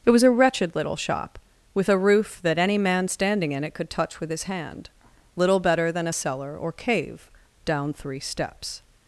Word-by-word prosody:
It 235 - +8
was 235 +1 +7
a 255 - +9
wretched 245 -8 +3
little - - -2
shop, - - -4 0.4
with 195 0 0
a 200 - +6
roof 205 +2 +3
that 165 -2 +1
any 190 +4 +3
man 185 -2 +2
standing 195 -4 0
in 140 +1 -4
it 155 - -6
could 170 -2 -7
touch 165 - -4
with 165 - -7
his 160 0 -4
hand; 180 -6 -8 0.5
little 185 +2 +4
better 165 -2 +2
than 170 -1 -3
a 165 - -2
cellar 140 -2 -4
or 165 -1 -6
cave, 240 +8 -3 0.4
down 150 -2 -2
three 140 -1 -10
steps. - - -6
175 Hz, 200 wpm, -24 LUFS, 160-200 Hz, 0.5 s, a